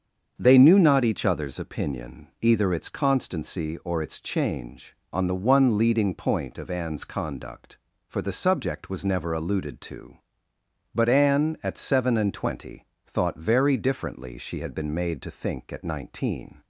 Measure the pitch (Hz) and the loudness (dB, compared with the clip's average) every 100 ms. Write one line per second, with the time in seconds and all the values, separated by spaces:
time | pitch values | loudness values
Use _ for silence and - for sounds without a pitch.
0 | _ _ _ - 101 131 139 196 160 139 | _ _ _ 2 6 10 10 8 6 4
1 | 120 - 107 78 71 - - - 82 64 | 2 0 0 0 -4 -6 -8 -4 -4 -4
2 | 60 67 76 _ 113 104 98 85 - - | -8 -14 -20 _ 2 4 2 0 -4 -4
3 | 139 135 - 85 71 - 78 80 85 82 | 0 0 -2 -6 -4 -4 -4 -4 -4 -4
4 | 78 - - 165 135 73 60 - - _ | -4 -8 -6 -2 -2 -4 -8 -14 -20 _
5 | _ 87 92 92 104 139 131 104 117 110 | _ -2 -2 0 2 4 4 4 2 2
6 | 101 - 135 95 67 - 73 90 82 78 | 0 0 -2 -2 -2 -8 -6 -4 -4 -6
7 | - - 82 67 62 57 _ - _ _ | -6 -4 -4 -6 -10 -14 _ -20 _ _
8 | _ 107 95 - 185 180 95 73 - 92 | _ -6 -4 0 0 0 -2 -6 -6 -4
9 | 95 92 82 82 85 101 73 65 - 60 | 0 0 0 -2 0 -2 -2 -10 -12 -12
10 | 58 - _ _ _ _ _ _ _ 107 | -14 -20 _ _ _ _ _ _ _ 0
11 | 117 135 143 139 156 160 - - - 135 | 2 4 4 2 0 -2 -6 -6 0 0
12 | 123 117 101 - - 67 64 57 _ _ | 2 2 0 0 -4 -4 -12 -16 _ _
13 | _ - 87 - 82 123 143 127 127 135 | _ 0 0 -2 0 2 2 2 0 -2
14 | 78 60 64 60 - 78 76 64 76 78 | -6 -8 -10 -10 -8 -6 -4 -4 -2 0
15 | 87 76 82 - 104 69 - - 87 76 | -2 -4 -8 -6 -6 -6 -8 -10 -6 -6
16 | 62 - 127 71 50 - | -8 -4 -4 -4 -8 -20